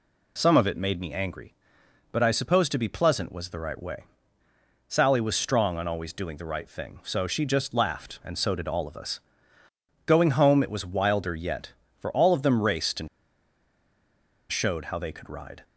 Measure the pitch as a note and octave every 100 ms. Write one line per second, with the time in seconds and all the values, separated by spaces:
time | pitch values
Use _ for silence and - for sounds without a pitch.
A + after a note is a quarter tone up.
0 | _ _ _ - E3 D#3 G2 E2+ G2 F2+
1 | F2 D#2 F#2+ E2 - _ _ _ _ _
2 | _ A#2 A#2 A2 B2+ F#3 D#3+ C3 A2+ -
3 | E3 C3+ F2+ E2+ F2+ E2 D#2+ C#2 F2 C#2
4 | - _ _ _ _ _ _ _ _ -
5 | C#3 B2+ A2 - - B2 G2+ E2+ E2+ E2
6 | E2 - F2 D2+ E2 D#2 - - B1 F2
7 | - G#2 F#2 - C#3+ C3+ - A#2+ G2 D2
8 | - - - F2 A2 F2 D#2+ E2 D2+ D#2
9 | - - _ _ _ _ _ _ _ _
10 | - D#3+ E3+ B2+ C#3+ C#3+ B2+ G2+ F#2 F#2+
11 | G2+ G#2 F2+ E2 E2+ C#2 - _ _ _
12 | - - F3 E3 C#3 A#2+ G#2 E2+ - -
13 | D#2 _ _ _ _ _ _ _ _ _
14 | _ _ _ _ _ - G#2 E2 - E2+
15 | E2 - - D2+ C#2 - -